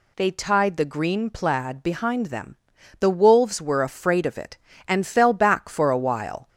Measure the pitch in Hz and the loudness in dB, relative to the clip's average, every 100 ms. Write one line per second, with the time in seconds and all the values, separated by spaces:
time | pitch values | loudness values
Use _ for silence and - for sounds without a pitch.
0 | _ - 190 185 - 202 202 156 147 143 | _ -4 -4 -4 0 2 2 0 -4 -2
1 | 165 196 226 - 175 131 127 135 170 170 | -2 -2 -6 -4 -2 -2 -6 -6 -6 -4
2 | 233 247 196 117 - - _ _ - - | -4 -4 -6 -8 -12 -20 _ _ -20 -2
3 | 196 180 208 233 240 - 147 139 131 - | 0 4 6 6 4 -4 -2 -2 -2 -2
4 | 180 175 160 - - - _ - - 190 | 0 0 -2 -8 -14 -18 _ -20 -4 -4
5 | 190 240 240 202 208 190 - - 147 127 | 0 4 4 4 2 2 -4 -2 0 2
6 | 127 113 101 - - | -2 -4 -6 -10 -14